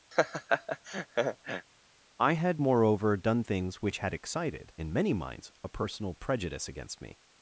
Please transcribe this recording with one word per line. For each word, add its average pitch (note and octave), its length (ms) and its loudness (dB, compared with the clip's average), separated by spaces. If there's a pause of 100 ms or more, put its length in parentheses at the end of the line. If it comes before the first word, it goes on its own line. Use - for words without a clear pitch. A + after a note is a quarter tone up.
(2250)
I C3+ 160 6
had E3 280 2
moreover G#2+ 560 6
done A2+ 280 2
things F#2 340 -2
which G2+ 220 -2
had F#2 160 -2
excited, - 640 -6
in D#2+ 160 -4
many F3+ 180 2
minds, C2 400 -6 (100)
a F#3 60 -10
personal G2+ 460 -6
prejudice F2+ 540 -4
against C2+ 340 -12
me. G1+ 160 -16 (240)